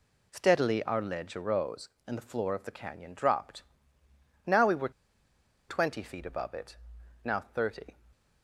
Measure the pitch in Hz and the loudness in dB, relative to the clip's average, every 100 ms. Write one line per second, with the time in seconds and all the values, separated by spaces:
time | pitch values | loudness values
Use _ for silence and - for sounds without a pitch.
0 | _ _ _ - 185 170 123 110 - 113 | _ _ _ 2 6 6 6 2 0 -2
1 | 101 87 85 92 92 104 73 53 - _ | -2 -6 -6 -6 0 0 0 -6 -14 _
2 | - 117 - 120 95 95 - - 87 85 | -8 -8 -6 -4 -2 -2 -6 -10 -12 -12
3 | 85 90 139 95 - - _ _ _ _ | -14 2 4 4 -2 -20 _ _ _ _
4 | _ - _ _ - 196 226 160 131 _ | _ -20 _ _ 4 6 6 2 -2 _
5 | _ _ _ _ _ _ _ - 165 - | _ _ _ _ _ _ _ 0 0 -2
6 | 95 92 - - 64 - - - - - | -10 -10 -8 -6 -6 -8 -12 -18 -18 -18
7 | - - 120 101 - - 113 - - _ | -20 -10 -2 -2 -2 -2 -2 -4 -18 _
8 | _ _ _ _ | _ _ _ _